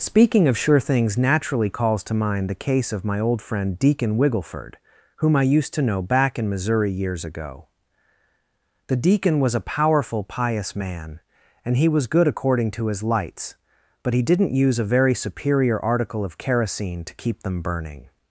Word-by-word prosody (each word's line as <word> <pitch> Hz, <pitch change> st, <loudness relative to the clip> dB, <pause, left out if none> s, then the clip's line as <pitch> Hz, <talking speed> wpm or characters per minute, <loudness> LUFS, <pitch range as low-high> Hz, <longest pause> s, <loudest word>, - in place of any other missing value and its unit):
Speaking 220 Hz, -5 st, +5 dB
of 125 Hz, -4 st, +2 dB
sure 150 Hz, +3 st, +5 dB
things 120 Hz, -6 st, 0 dB
naturally 130 Hz, -4 st, +1 dB
calls 110 Hz, -1 st, -1 dB
to 110 Hz, -, -3 dB
mind 100 Hz, -3 st, -1 dB
the 100 Hz, -, -8 dB
case 130 Hz, -4 st, 0 dB
of 105 Hz, -2 st, -6 dB
my 100 Hz, -1 st, -2 dB
old 115 Hz, +1 st, 0 dB
friend 100 Hz, -4 st, -4 dB
Deacon 120 Hz, -4 st, +1 dB
Wiggleford, 115 Hz, -, -2 dB, 0.4 s
whom 155 Hz, -1 st, +3 dB
I 135 Hz, -, +3 dB
used 140 Hz, +2 st, +2 dB
to 150 Hz, -, 0 dB
know 105 Hz, -7 st, 0 dB
back 130 Hz, +7 st, +1 dB
in 110 Hz, -3 st, -2 dB
Missouri 100 Hz, +2 st, 0 dB
years 95 Hz, -3 st, -4 dB
ago. 80 Hz, -4 st, -11 dB, 1.2 s
The 130 Hz, -, 0 dB
Deacon 180 Hz, +3 st, +2 dB
was 130 Hz, -3 st, +1 dB
a 120 Hz, -, -1 dB
powerful 145 Hz, -7 st, 0 dB
pious 115 Hz, -1 st, -4 dB
man, 85 Hz, -6 st, -8 dB, 0.4 s
and 125 Hz, +1 st, 0 dB
he 155 Hz, +5 st, +4 dB
was 155 Hz, -5 st, +1 dB
good 170 Hz, +6 st, +4 dB
according 125 Hz, -6 st, 0 dB
to 110 Hz, +2 st, -4 dB
his 105 Hz, -1 st, -4 dB
lights, 115 Hz, 0 st, -3 dB, 0.5 s
but 125 Hz, -1 st, -1 dB
he 125 Hz, -, +2 dB
didn't 180 Hz, +2 st, +2 dB
use 135 Hz, -2 st, +3 dB
a 115 Hz, 0 st, -2 dB
very 130 Hz, +1 st, +5 dB
superior 130 Hz, -3 st, 0 dB
article 115 Hz, -2 st, -2 dB
of 85 Hz, -3 st, -11 dB
kerosene 105 Hz, -8 st, -2 dB
to -, -, -13 dB
keep 115 Hz, -1 st, -6 dB
them 95 Hz, -3 st, -4 dB
burning. 80 Hz, -6 st, -7 dB
115 Hz, 180 wpm, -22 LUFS, 100-135 Hz, 1.2 s, Speaking